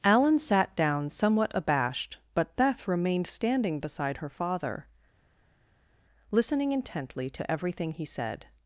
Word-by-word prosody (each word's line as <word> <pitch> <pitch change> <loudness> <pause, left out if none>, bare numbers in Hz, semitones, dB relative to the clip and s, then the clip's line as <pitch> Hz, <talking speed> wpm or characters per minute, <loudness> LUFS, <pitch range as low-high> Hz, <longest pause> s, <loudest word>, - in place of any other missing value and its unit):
Alan 260 +10 +7
sat 200 -10 +3
down 145 -2 +1
somewhat 215 +3 +3
abashed, 140 -4 0 0.2
but 165 -1 0
Beth 260 -2 +2
remained 180 -1 +1
standing 225 - 0
beside 140 -2 -3
her 150 - -8
father, 175 +6 -4 1.4
listening 275 +6 +2
intently 140 - -4
to - - -8
everything 170 0 -2
he 160 -1 -7
said. 120 -7 -6
175 Hz, 125 wpm, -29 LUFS, 150-225 Hz, 1.4 s, Alan